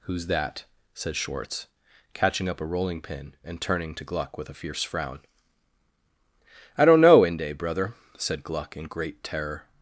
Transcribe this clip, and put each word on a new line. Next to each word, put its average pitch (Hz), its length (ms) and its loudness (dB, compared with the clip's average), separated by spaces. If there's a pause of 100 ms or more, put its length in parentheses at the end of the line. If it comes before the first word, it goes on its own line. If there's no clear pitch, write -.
"Who's 87 260 -6
that?" 78 380 -4 (280)
said 78 220 -8
Schwartz, - 520 -8 (460)
catching 95 340 0
up 87 140 -6
a 78 40 -6
rolling 87 360 -4
pin 71 420 -12
and 85 180 -10
turning 82 340 -4
to - 80 -12
Gluck 78 340 -6
with 76 120 -10
a 73 40 -14
fierce 73 320 -8
frown. 71 380 -6 (1600)
"I 139 80 4
don't 160 160 8
know, 160 240 12
inde, 78 320 -4
brother," 87 380 -4 (220)
said 76 260 -6
Gluck 78 320 -8
in 78 100 -10
great 80 400 -8
terror. 76 440 -8 (140)